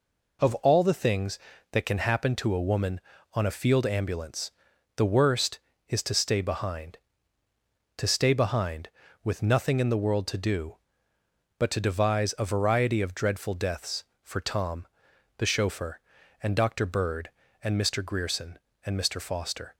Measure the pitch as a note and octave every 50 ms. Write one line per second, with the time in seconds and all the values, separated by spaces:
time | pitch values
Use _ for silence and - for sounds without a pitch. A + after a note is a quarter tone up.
0 | _ _ _ _ _ _ _ _ C#3 C3 A#2 - - C#3 D3 F3 F3+ F#3+ F3+ -
1 | - B2 G#2 G2 G2 G2 - - - - - - _ _ - A2 - - G2+ F#2+
2 | - A#2 A#2 - - C3 B2 - - A2+ F#2+ F2+ F2+ F#2 G#2 G2+ G2+ F#2 F#2 F#2
3 | _ - - - _ _ - A2+ G#2+ G2 - - - B2+ B2+ C3 A#2 G#2+ G#2 G2+
4 | G2 F#2 F2+ E2 D#2+ D#2 - - - - _ _ _ _ _ _ _ _ _ -
5 | A2 G2+ G2 B2+ C#3+ C#3+ B2+ A#2+ - - - - _ _ _ _ _ _ A#2+ A2
6 | - - - - - - A2+ G2 F2+ F#2+ E2+ - - F#2+ F2 D#2+ D#2+ E2 - _
7 | _ _ _ _ _ _ _ _ _ _ _ _ _ _ _ _ _ _ _ -
8 | - G#2 - - - C3 C3+ B2+ B2 G2 B2+ A#2 G2 E2+ D#2+ D#2+ E2+ - _ _
9 | - - - _ _ A2 G2 - G#2 G#2+ B2 C3 - - C3+ B2+ B2+ A#2+ A#2 G#2+
10 | G2+ G#2 G#2 G#2 G2 - - G2+ F#2 A2 G#2 F2 D#2 F#2+ - _ _ _ _ _
11 | _ _ _ _ _ _ _ _ _ _ _ _ A#2+ A2+ - A#2 G#2 G#2+ F2+ F#2+
12 | G#2 G#2+ G#2+ G#2+ G#2+ G2+ - - A2 F#2 G2+ G2+ G2+ G#2 A2+ A#2+ B2 A#2+ A2+ A2
13 | G2 F2+ F2+ - G#2+ G#2 G2+ G2 - G#2+ G2 F2+ G2 F#2 E2+ - - - - -
14 | - _ _ _ _ - - G2 - - - G#2+ F#2+ F2 E2 F2 F2+ _ _ _
15 | _ _ _ _ _ _ _ - A2 - - - G#2+ F#2+ - - F2 E2 E2 -
16 | _ _ _ _ _ _ _ _ - G#2 G2+ G#2 A2+ A2+ - - A2 F#2 - G2
17 | F#2 E2+ D#2+ E2 E2 - _ _ _ _ _ _ - A2 G#2 G#2 G2+ - - G#2
18 | F#2 - G2+ F#2 F2 E2+ - - E2+ E2+ E2+ - _ _ _ _ _ G2+ G2 F#2+
19 | F#2 - - F#2 - - F#2 F2 E2+ - - - F2+ - -